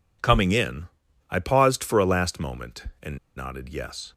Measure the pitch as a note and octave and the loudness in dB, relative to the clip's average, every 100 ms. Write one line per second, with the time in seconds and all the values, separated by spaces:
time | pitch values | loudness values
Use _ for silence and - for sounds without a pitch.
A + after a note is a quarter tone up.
0 | _ _ - A#2 F#2 A2 C#2+ C2 F2 _ | _ _ 4 4 6 2 0 -6 -14 _
1 | _ _ _ F#2 - C3 C3 C3 - A2 | _ _ _ -6 2 4 6 2 0 2
2 | F#2+ F2+ F2 - D2 B1 A#1 - - - | 4 2 0 -4 -8 -8 -12 -14 -16 -14
3 | - C#2+ _ - C2 C2 B1+ C#2+ B1 - | -12 -12 _ -12 -12 -10 -10 -10 -10 -12
4 | - | -16